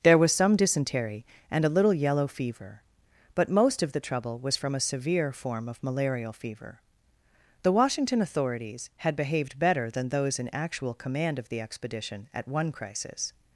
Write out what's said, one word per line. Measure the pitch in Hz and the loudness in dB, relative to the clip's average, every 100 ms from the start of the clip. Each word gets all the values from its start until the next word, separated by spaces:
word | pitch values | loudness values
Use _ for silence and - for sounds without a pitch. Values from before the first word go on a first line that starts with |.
There | 170 165 | 10 8
was | 165 | 6
some | - 190 | 4 4
dysentery, | 208 196 151 139 131 110 107 - - _ | 6 4 2 0 -2 -4 -8 -14 -20 _
and | 156 | 0
a | 156 | 4
little | 165 208 | 4 4
yellow | 170 143 143 | 4 2 2
fever; | 143 - 123 117 95 107 _ _ _ _ _ | 0 -2 -6 -6 -16 -18 _ _ _ _ _
but | - - | -2 2
most | 196 262 - | 4 4 2
of | 156 | -2
the | 147 | -4
trouble | - 127 117 120 | -4 -6 -4 -6
was | 131 131 | -4 -4
from | 143 | -2
a | 139 | -2
severe | - 135 139 180 147 | -4 -4 0 0 0
form | - 131 113 117 | -4 -6 -6 -8
of | 117 | -8
malarial | 131 131 139 123 113 | -6 -2 -2 -2 -6
fever. | 107 120 107 113 117 _ _ _ _ _ _ _ _ | -10 -12 -12 -16 -18 _ _ _ _ _ _ _ _
The | 185 | 2
Washington | 196 269 - 262 240 | 4 2 2 0 0
authorities | 190 151 131 120 110 117 - _ | 0 0 -2 -2 -8 -12 -14 _
had | 165 | -2
behaved | 151 139 160 139 135 | -2 -2 -2 -2 0
better | 170 165 113 | 2 2 -2
than | 127 127 | -2 -2
those | 143 139 135 | 0 0 -2
in | 127 | -6
actual | 139 165 - 127 | -6 -6 -6 -6
command | 117 131 135 165 135 | -6 -6 -2 -2 -4
of | 110 | -6
the | 117 | -8
expedition | 110 - 117 113 - 104 107 | -8 -10 -8 -8 -8 -10 -10
at | 113 127 | -10 -4
one | 147 160 | -2 -2
crisis. | - 104 104 - - - _ _ | -4 -10 -8 -10 -8 -10 _ _